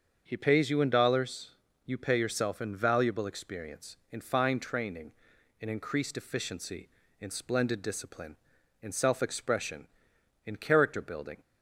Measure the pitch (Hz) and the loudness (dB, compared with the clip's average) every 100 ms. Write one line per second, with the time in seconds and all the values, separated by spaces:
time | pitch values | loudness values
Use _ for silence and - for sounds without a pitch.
0 | _ _ _ 117 - 147 135 147 139 120 | _ _ _ 0 4 4 4 2 4 6
1 | 120 131 127 - - _ _ _ - 127 | 6 4 0 -8 -16 _ _ _ -8 -6
2 | - 123 113 - 107 98 113 98 117 117 | 0 2 2 0 -2 -2 -6 0 4 4
3 | 123 104 101 - - 90 78 69 - - | 4 0 -6 -8 -10 -10 -10 -14 -18 -20
4 | _ 113 - 131 131 131 - 123 110 82 | _ -14 0 2 4 0 -2 -4 -4 -8
5 | 78 _ _ _ _ _ 110 110 - 143 | -14 _ _ _ _ _ -6 -6 -2 -2
6 | 139 123 - 120 - 92 - 92 - _ | -2 -8 -6 -6 -6 -8 -10 -12 -12 _
7 | _ _ 101 - - 123 120 113 104 - | _ _ -10 -10 -2 0 2 0 -4 -6
8 | - - 80 78 _ _ _ _ 110 - | -10 -14 -14 -16 _ _ _ _ -10 0
9 | 131 123 120 - - 110 - 76 - _ | 2 2 -2 -4 -2 -2 -2 -10 -14 _
10 | _ _ _ _ - 107 - 156 139 101 | _ _ _ _ -12 -12 4 6 6 0
11 | - 82 71 76 _ _ | -8 -10 -10 -14 _ _